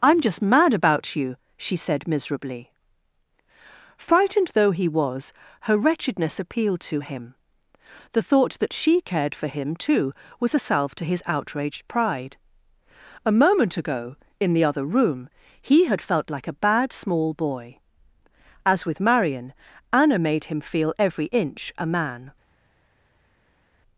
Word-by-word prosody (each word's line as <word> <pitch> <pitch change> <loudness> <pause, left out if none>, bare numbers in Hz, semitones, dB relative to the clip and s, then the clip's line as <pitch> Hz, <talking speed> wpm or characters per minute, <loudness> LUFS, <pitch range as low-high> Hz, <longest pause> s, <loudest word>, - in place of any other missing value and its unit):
"I'm 305 +6 +7
just 225 - 0
mad 255 - +6
about 155 -8 +2
you," 130 -4 -4 0.2
she 185 - -2
said 155 -4 -3
miserably. 135 -5 -5 1.3
Frightened 385 +3 +3
though 210 -2 +5
he 180 -1 -1
was, 145 -4 -2 0.3
her 215 -2 +2
wretchedness 210 - 0
appealed 195 -1 -2
to 150 -2 -3
him. 130 -3 -12 0.8
The 225 -2 +2
thought 270 -3 +3
that - - -2
she 330 +3 +3
cared 155 - -3
for 150 - -5
him, 145 +1 -5
too, 165 - 0 0.3
was 240 +4 0
a - - +4
salve 140 - 0
to 170 - -5
his 175 +1 -2
outraged 145 0 -4
pride. 170 - -2 0.9
A 220 - +3
moment 285 - +4
ago, 130 -6 -5 0.2
in 185 -4 +1
the 165 0 +3
other 145 -3 0
room, 150 - 0 0.3
he 320 +6 +5
had - - 0
felt 160 -4 -2
like 140 -3 -7
a 145 - -9
bad 230 +5 +3
small 160 -5 -1
boy. 130 -6 -6 0.9
As 190 -2 +3
with 165 +1 -5
Marion, 160 - +2 0.4
Anna 265 -1 +5
made 155 -2 0
him 155 -2 -5
feel 160 0 -2
every 180 -7 0
inch 215 - -3
a 175 - -4
man. 145 -6 -4
165 Hz, 145 wpm, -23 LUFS, 145-225 Hz, 1.3 s, I'm